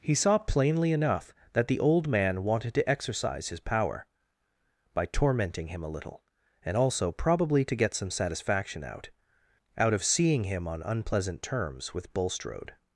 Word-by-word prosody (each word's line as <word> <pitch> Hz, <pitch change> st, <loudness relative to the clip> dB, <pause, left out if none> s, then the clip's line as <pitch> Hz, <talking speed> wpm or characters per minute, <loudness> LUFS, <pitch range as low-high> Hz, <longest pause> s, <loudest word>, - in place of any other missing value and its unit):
He 150 Hz, -, +2 dB
saw 205 Hz, +8 st, +5 dB
plainly 160 Hz, -3 st, +2 dB
enough 155 Hz, -1 st, +1 dB, 0.2 s
that 120 Hz, 0 st, +2 dB
the 130 Hz, -, +1 dB
old 155 Hz, +2 st, +4 dB
man 95 Hz, -6 st, +2 dB
wanted 110 Hz, +2 st, -1 dB
to -, -, +1 dB
exercise -, -, -2 dB
his 85 Hz, -, -9 dB
power 110 Hz, +3 st, -2 dB, 0.9 s
by -, -, +1 dB
tormenting 100 Hz, -, 0 dB
him 85 Hz, 0 st, -9 dB
a 80 Hz, -, -7 dB
little, 75 Hz, -1 st, -11 dB, 0.4 s
and -, -, -3 dB
also 120 Hz, -8 st, +2 dB
probably 160 Hz, -, +3 dB
to 130 Hz, -, -2 dB
get 115 Hz, -3 st, +2 dB
some 100 Hz, -, -3 dB
satisfaction 90 Hz, +3 st, -2 dB
out -, -, -12 dB, 0.7 s
out 110 Hz, 0 st, +4 dB
of 100 Hz, -, 0 dB
seeing 160 Hz, -, +4 dB
him 95 Hz, -3 st, -4 dB
on 80 Hz, 0 st, -6 dB
unpleasant 105 Hz, -3 st, -3 dB
terms 65 Hz, 0 st, -5 dB
with -, -, -8 dB
Bulstrode. 90 Hz, -1 st, -4 dB
110 Hz, 160 wpm, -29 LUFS, 90-145 Hz, 0.9 s, saw